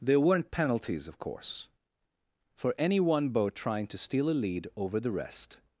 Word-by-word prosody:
There 135 Hz, +3 st, +6 dB
weren't 175 Hz, +3 st, +5 dB
penalties, 115 Hz, -, -1 dB
of -, -, -15 dB
course, -, -, -7 dB, 0.9 s
for 125 Hz, -, 0 dB
any 185 Hz, +6 st, +3 dB
one 155 Hz, -5 st, +3 dB
boat 105 Hz, -4 st, +1 dB
trying 105 Hz, -2 st, -2 dB
to -, -, -8 dB
steal 140 Hz, +4 st, +1 dB
a -, -, +2 dB
lead 95 Hz, -, -2 dB
over 105 Hz, +1 st, -2 dB
the 120 Hz, +2 st, -2 dB
rest. 95 Hz, -, -7 dB
125 Hz, 175 wpm, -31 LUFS, 105-155 Hz, 0.9 s, There